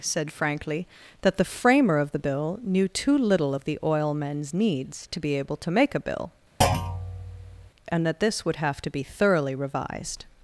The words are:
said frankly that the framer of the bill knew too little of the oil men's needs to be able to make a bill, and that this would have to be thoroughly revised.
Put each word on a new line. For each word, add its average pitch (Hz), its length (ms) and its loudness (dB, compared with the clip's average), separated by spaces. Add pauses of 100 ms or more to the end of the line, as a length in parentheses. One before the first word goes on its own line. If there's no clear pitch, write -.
said 156 280 -4
frankly 151 560 -4 (340)
that - 160 4
the 185 80 4
framer 247 520 6
of 143 140 0
the 147 80 -4
bill 151 480 -2
knew 190 240 2
too - 280 2
little 185 380 2
of 139 120 -4
the 151 180 -4
oil 151 320 0
men's 147 400 -4
needs 156 560 -2
to 180 100 -8
be 147 140 0
able 139 220 -4
to - 140 -6
make 233 240 2
a 147 60 0
bill, - 320 -8 (1600)
and 165 180 0
that 160 160 0
this 208 260 0
would 156 120 -2
have 143 240 -2
to 156 80 -6
be 139 140 -4
thoroughly 156 520 2
revised. - 720 -6 (180)